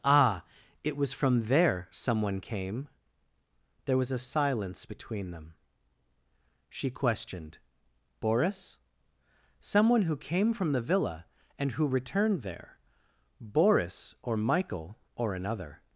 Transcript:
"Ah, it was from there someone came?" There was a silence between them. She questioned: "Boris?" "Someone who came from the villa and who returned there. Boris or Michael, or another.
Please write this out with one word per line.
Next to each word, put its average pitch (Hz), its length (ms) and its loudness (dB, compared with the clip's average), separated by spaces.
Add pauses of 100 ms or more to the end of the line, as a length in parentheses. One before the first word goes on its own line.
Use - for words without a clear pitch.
"Ah, 135 400 6 (400)
it 143 140 -2
was 143 160 0
from 123 320 2
there 120 460 2
someone 107 480 0
came?" 104 480 -6 (960)
There 131 120 2
was 127 140 2
a 127 80 0
silence 123 640 -2
between 101 480 -8
them. 80 240 -12 (1120)
She - 220 -6
questioned: 101 680 -4 (640)
"Boris?" 123 560 -2 (840)
"Someone 220 440 4
who 160 140 0
came 196 360 0
from 175 200 0
the 127 80 2
villa 117 460 -2 (300)
and 139 160 -2
who 147 140 0
returned 139 560 0
there. 90 380 -12 (640)
Boris 117 840 2
or 113 140 -2
Michael, 107 600 -2 (180)
or 110 180 -2
another. 92 480 -6 (140)